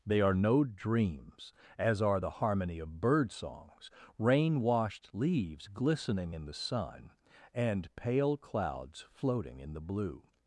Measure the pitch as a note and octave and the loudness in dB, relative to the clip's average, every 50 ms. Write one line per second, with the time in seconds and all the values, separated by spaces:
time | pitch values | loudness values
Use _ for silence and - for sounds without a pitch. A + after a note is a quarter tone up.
0 | _ G2+ G#2 G#2 G2+ G2 F#2+ F#2 G2 G#2+ A#2+ C#3+ D3+ B2+ G2+ F#2 - G#2+ A2+ A#2 | _ 2 4 6 6 6 6 6 4 6 4 4 4 2 -2 -6 -2 0 2 4
1 | A2 F#2 D2+ C2+ B1 - - - - - _ _ - - - - F#2+ A2+ A2 G2 | 4 2 0 -6 -12 -18 -18 -18 -20 -20 _ _ -20 -18 -6 0 2 2 2 4
2 | A2 G#2 G2 F#2+ F2+ F2 - - B2 A2 G2+ G2 F#2 F2 E2 E2 D#2+ D#2+ D#2+ E2 | 2 2 2 2 0 -2 -2 -2 0 0 2 2 0 -2 -4 -6 -8 -8 -6 -2
3 | A#2 A#2 D3 D#3 C#3 G2+ - - - C#2+ A#1+ - - - - _ - - - - | 2 2 4 4 2 0 -4 -10 -10 -10 -12 -14 -18 -20 -20 _ -20 -20 -20 -20
4 | - - _ - G#2+ A#2+ C3 C#3+ D#3+ D#3+ D#3 C#3 A2 A#2 A#2+ A#2 A2 G#2 - - | -20 -20 _ 0 4 4 6 6 4 4 2 2 4 4 4 4 2 0 -4 -10
5 | - - - G2 B2 F3 F3+ C#3 F#2+ E2 D2+ C#2+ - - G2 A2 B2+ D3 D#3+ D3+ | -18 -12 -6 -2 0 2 2 0 0 -2 -6 -12 -14 -16 -6 0 0 0 0 0
6 | - - G#2 F#2 F2+ E2+ E2 D#2+ D2+ D2 D2 - - - B2+ A#2 F#2 B1 A1 - | 0 -2 -2 -2 -2 -4 -6 -8 -8 -10 -10 -10 -8 -4 -4 -4 -4 -6 -10 -16
7 | A#1 - _ _ _ _ - - - - _ A#2+ A#2+ A#2 G2+ G2 E2+ - _ - | -20 -20 _ _ _ _ -20 -20 -20 -10 _ -2 -2 0 0 -2 -4 -6 _ -8
8 | - A#2+ B2 C3+ C#3 C#3+ D3 C#3+ - - - A2 F#2 D#2 C2+ C2 C2 C2+ - - | -4 0 0 2 2 2 0 -2 -6 -4 -2 -2 -2 -2 -4 -6 -10 -12 -16 -18
9 | - - _ - - C3 B2 A#2+ D#2+ - B1+ C2 C2+ D2 D2+ D#2 D#2 E2+ G2 G#2 | -18 -18 _ -4 -2 0 0 0 -4 -6 -10 -12 -10 -10 -10 -8 -6 -4 -4 -2
10 | G#2 F2+ C2+ - _ _ _ _ _ | -2 -4 -6 -10 _ _ _ _ _